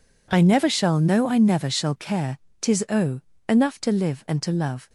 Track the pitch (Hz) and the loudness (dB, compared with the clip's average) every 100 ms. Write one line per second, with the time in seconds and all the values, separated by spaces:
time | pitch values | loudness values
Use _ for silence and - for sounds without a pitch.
0 | _ _ _ 180 175 247 311 - 185 160 | _ _ _ 4 4 4 2 0 0 2
1 | 160 208 254 247 208 170 139 - 156 143 | 2 2 0 2 2 2 -2 -4 -4 -6
2 | - 202 135 131 _ _ - 196 202 214 | -6 -4 -4 -8 _ _ -2 -2 -2 -2
3 | 160 131 _ _ - 226 277 - - 202 | -2 -6 _ _ 0 2 2 -2 -4 -2
4 | 180 139 - 151 170 170 147 127 - | -2 -6 -6 -6 -4 -4 -4 -6 -12